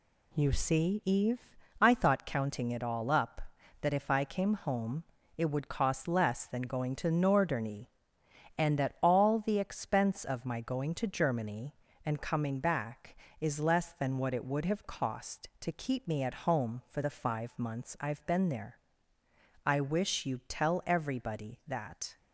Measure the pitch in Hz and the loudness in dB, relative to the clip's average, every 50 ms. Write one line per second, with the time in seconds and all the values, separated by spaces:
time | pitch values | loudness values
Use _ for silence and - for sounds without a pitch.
0 | _ _ _ _ _ _ - 147 147 139 131 - - - 165 160 160 180 202 214 | _ _ _ _ _ _ -2 0 2 2 2 2 2 2 2 2 2 0 -2 -2
1 | _ 190 190 196 202 220 247 - - - - - - _ _ - 208 233 247 - | _ 0 2 2 2 2 0 -2 -6 -20 -20 -20 -20 _ _ 4 6 6 6 6
2 | - 156 135 - - - - 143 139 139 - - 123 120 120 117 123 120 117 117 | 4 2 2 2 -2 -4 -2 0 0 0 -2 -4 -4 -4 -2 -2 -2 -2 -2 -2
3 | 113 123 151 147 117 - - - - - - _ - - - - - 147 143 139 | 0 2 2 2 2 0 -6 -10 -10 -10 -10 _ -20 -20 -14 -4 -2 0 0 0
4 | - - 139 135 139 - - - 185 202 214 196 - 151 131 117 113 113 123 160 | 0 2 0 0 0 -2 -2 -2 0 0 0 -2 -2 -2 -2 -2 -2 -4 -4 -6
5 | - - _ _ _ _ - - 165 156 143 147 135 - - - 139 131 131 - | -8 -10 _ _ _ _ -4 -2 -2 0 0 -2 -4 -6 -2 0 0 0 0 -2
6 | - - 170 185 175 127 120 - - - - 123 127 117 - 127 127 127 131 - | -4 -2 2 2 2 2 0 -2 -8 -8 -6 -6 -4 -4 -2 -2 -2 -2 -4 -2
7 | - 170 165 170 180 190 202 202 196 160 143 117 110 110 104 104 123 _ _ _ | -2 0 2 4 4 6 6 4 4 2 0 -2 -2 -4 -6 -10 -14 _ _ _
8 | _ _ _ _ _ _ _ - - - - - 160 151 151 139 139 - - - | _ _ _ _ _ _ _ -20 -20 -14 -4 0 2 2 4 2 2 0 0 2
9 | - 170 180 190 202 214 220 226 208 226 214 202 196 _ - - - - - 196 | 4 6 6 8 6 6 4 2 0 0 0 0 0 _ -8 -14 -4 2 2 4
10 | 202 196 185 - - - 135 120 - 127 120 117 117 - 127 127 139 156 165 - | 4 4 2 -2 -4 -4 -4 -4 -2 -4 -4 -4 -4 -4 -4 -2 -2 -2 -2 -2
11 | 233 196 - - 170 139 123 117 107 107 104 107 120 147 _ _ _ _ _ _ | -4 -4 0 2 2 2 2 0 -2 -4 -6 -8 -8 -10 _ _ _ _ _ _
12 | - 151 151 147 - - 165 151 151 143 139 135 127 170 165 131 107 110 123 _ | -2 -2 -2 -2 -2 -2 0 0 0 0 -2 0 0 0 0 0 -2 -6 -10 _
13 | - - - - - - - - 156 156 143 151 151 160 165 175 170 - - _ | -20 -20 -20 -20 -20 -20 -10 -4 -4 -2 -2 0 2 2 2 2 2 -2 -6 _
14 | 139 131 135 131 131 131 127 120 - 131 135 147 147 180 208 202 - - - - | -2 -2 0 0 0 0 -2 -2 -4 -2 -4 -2 0 0 -2 -2 -4 -14 -6 -2
15 | - 113 110 113 - - - - - - _ _ - 165 - - - - 262 254 | -2 -2 -2 -6 -12 -14 -14 -16 -18 -20 _ _ -8 -8 -8 -6 -2 -2 -2 -2
16 | - 170 160 143 131 123 - - - 180 170 151 123 113 117 123 - _ - 147 | 0 -2 -2 0 0 -2 -4 -2 0 2 2 2 2 0 -4 -8 -12 _ -6 -2
17 | 135 147 - - - 123 113 113 117 117 _ - 120 113 113 117 127 - - - | -2 -2 -4 -2 -2 -2 -2 -2 -6 -8 _ -6 -4 -4 -4 -6 -8 -10 -10 -8
18 | - 147 151 - _ - 170 185 190 175 139 107 104 113 - _ _ _ _ _ | -6 -6 -6 -6 _ -2 0 2 2 0 -2 -4 -6 -10 -16 _ _ _ _ _
19 | _ _ _ _ _ _ _ _ _ _ _ - _ 143 143 143 143 135 156 170 | _ _ _ _ _ _ _ _ _ _ _ -6 _ 0 0 2 0 0 0 0
20 | 196 - - - - 139 131 123 _ _ - - 156 156 175 185 - - 175 170 | 0 0 -2 -4 -4 -4 -6 -6 _ _ -4 0 0 2 2 0 0 0 0 0
21 | 156 147 135 123 - 113 107 104 107 107 127 - _ - 135 117 107 127 160 _ | 0 -2 -4 -4 -4 -6 -8 -8 -10 -12 -14 -16 _ -8 -8 -8 -8 -10 -12 _
22 | - - - _ _ _ | -12 -12 -12 _ _ _